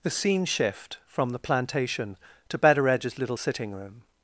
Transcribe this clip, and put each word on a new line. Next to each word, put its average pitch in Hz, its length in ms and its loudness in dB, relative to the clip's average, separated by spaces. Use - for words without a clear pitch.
The 175 60 -2
scene 190 360 0
shift - 520 -2
from 127 220 -2
the 123 80 -8
plantation, 127 760 -2
to - 80 -6
Betteredge's 135 640 4
little 123 180 -4
sitting 113 360 -6
room. 98 320 -14